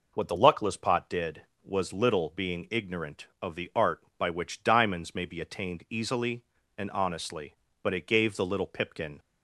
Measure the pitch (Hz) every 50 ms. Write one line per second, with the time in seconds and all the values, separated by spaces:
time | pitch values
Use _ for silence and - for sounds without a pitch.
0 | _ _ _ - 101 - 87 87 113 147 - - 107 98 90 - - 104 90 87
1 | - _ 98 87 85 80 76 - - _ _ _ _ - 95 98 87 - 98 95
2 | 120 123 110 92 82 73 - - 95 92 87 85 85 - 110 117 104 90 90 87
3 | 80 73 73 - - _ _ _ - 92 78 87 87 - _ 120 107 90 82 -
4 | _ _ _ _ 95 87 82 87 82 - - - _ 113 113 117 117 104 92 85
5 | 82 - _ 95 87 87 - 80 80 _ - - 101 90 87 82 - _ 117 113
6 | 113 - 135 120 120 123 120 120 _ _ _ _ _ _ _ - 101 101 - 101
7 | 95 90 85 78 - - 87 80 73 71 _ _ _ _ _ _ _ 104 95 90
8 | - - 113 110 110 113 104 - 98 90 98 95 90 - - - - - - -
9 | 82 76 73 71 _ _ _ _